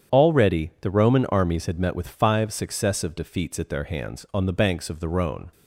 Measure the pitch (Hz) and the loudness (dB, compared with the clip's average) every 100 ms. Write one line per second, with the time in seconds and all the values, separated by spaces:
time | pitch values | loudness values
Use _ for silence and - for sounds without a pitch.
0 | _ 131 160 151 101 85 78 _ 101 98 | _ 4 6 6 4 2 -4 _ -2 4
1 | 110 131 127 101 87 82 - 85 90 - | 4 4 2 2 2 0 -2 -2 -2 -2
2 | - - 110 110 107 - 92 - 101 98 | -8 0 2 2 -2 -4 -8 -2 -2 -2
3 | 85 80 82 95 80 - 80 71 73 80 | -6 -8 -6 -4 -4 -6 -6 -6 -4 -6
4 | 53 57 - 101 92 87 104 85 - 78 | -8 -12 -6 -2 0 2 0 0 -6 -8
5 | 82 90 85 50 87 _ | -4 -2 -2 -4 -14 _